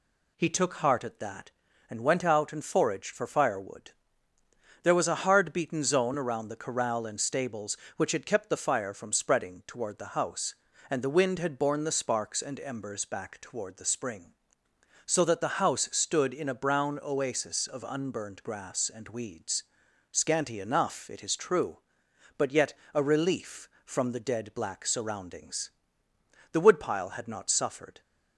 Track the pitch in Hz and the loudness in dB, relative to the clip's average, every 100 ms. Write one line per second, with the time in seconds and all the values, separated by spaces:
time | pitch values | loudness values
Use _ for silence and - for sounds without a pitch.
0 | _ _ _ _ 170 - 180 - 151 120 | _ _ _ _ 0 2 0 2 2 2
1 | 113 _ 104 95 - _ _ _ _ 113 | 0 _ -10 -10 -16 _ _ _ _ -2
2 | 123 175 175 151 151 151 - 190 131 98 | 2 4 4 4 2 -6 0 2 2 0
3 | - - 120 151 135 98 95 - - _ | -8 -8 -2 2 2 2 -10 -16 -20 _
4 | _ _ _ _ _ _ _ - 165 175 | _ _ _ _ _ _ _ 0 4 4
5 | 165 147 185 196 165 175 156 160 127 139 | 4 0 6 6 6 -2 -4 -2 2 2
6 | 120 143 123 113 107 113 - 120 120 117 | 2 0 -2 -4 -6 -10 -6 -2 0 -2
7 | 110 107 - 135 127 107 104 - - - | -4 -4 -2 -2 -2 -6 -8 -8 -10 -2
8 | 160 160 - 208 - 151 - 127 98 101 | 0 0 2 0 2 -2 0 0 0 -6
9 | 107 - - 131 90 90 - 123 107 101 | -4 -4 2 2 2 -12 -14 -8 -8 -8
10 | 104 156 101 - - - _ _ - 131 | -6 -4 -4 -4 -10 -10 _ _ -4 -2
11 | 131 160 190 180 170 127 143 147 156 - | 2 4 4 0 -4 0 0 2 0 -2
12 | - 113 104 - 139 135 139 117 101 101 | 0 -2 0 -6 -6 -8 -8 -10 -8 -8
13 | - 104 95 - - 120 92 90 90 - | -6 -6 -8 -14 -12 -8 -10 -6 -4 -4
14 | 131 104 82 _ _ _ _ _ _ _ | -4 -8 -16 _ _ _ _ _ _ _
15 | - - 165 165 151 - 190 127 - - | -2 2 4 4 0 2 2 2 -2 -2
16 | - 165 131 131 143 120 139 143 143 143 | 2 2 2 0 -4 -2 0 2 0 -4
17 | 147 139 135 117 92 - - 131 110 135 | -4 -2 -2 -4 -4 -4 -4 -8 -8 -6
18 | 135 117 104 95 - 104 92 - - 113 | -6 -6 -8 -10 -8 -8 -6 -4 -4 -6
19 | 104 113 113 80 - - - _ _ _ | -12 -8 -10 -12 -6 -6 -6 _ _ _
20 | _ - - 160 135 110 98 151 135 - | _ 0 2 2 2 -6 -2 0 0 -4
21 | - - 101 - - 180 104 78 _ _ | -14 -12 -6 -6 0 0 0 -4 _ _
22 | _ _ - - 139 147 139 - - 151 | _ _ -20 -2 2 4 2 -2 -4 0
23 | 143 151 175 165 - - - _ - - | 4 4 4 0 -4 -16 -18 _ -6 -2
24 | 123 120 110 117 107 117 104 92 - 127 | -2 -2 -2 -2 -2 -6 -6 -4 -4 -2
25 | 107 104 90 82 - - - _ _ _ | -2 -6 -8 -14 -10 -10 -10 _ _ _
26 | _ _ _ _ _ 160 196 190 - 98 | _ _ _ _ _ 8 8 8 0 -4
27 | 92 123 117 104 - - 120 - - - | -4 -8 -8 -8 -2 -2 -2 -8 -18 -20
28 | _ _ _ | _ _ _